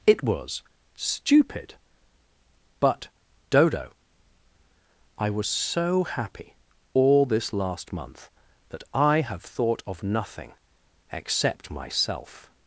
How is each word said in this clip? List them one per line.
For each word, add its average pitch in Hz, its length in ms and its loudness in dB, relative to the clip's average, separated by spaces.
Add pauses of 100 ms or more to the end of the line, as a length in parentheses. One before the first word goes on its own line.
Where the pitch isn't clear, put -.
It 214 160 4
was 82 380 -4 (340)
stupid, - 800 2 (1040)
but, - 280 2 (420)
Dodo, 135 440 2 (1200)
I 107 120 0
was 104 180 -4
so 175 560 -2
happy - 500 -8 (400)
all 139 320 6
this 113 280 -2
last 95 400 -4
month, 65 360 -12 (400)
that - 140 -12 (100)
I 147 260 4
have 107 220 -6
thought 117 440 -2
of 95 160 -8
nothing 101 500 -4 (600)
except - 600 -4
myself." - 800 -8 (160)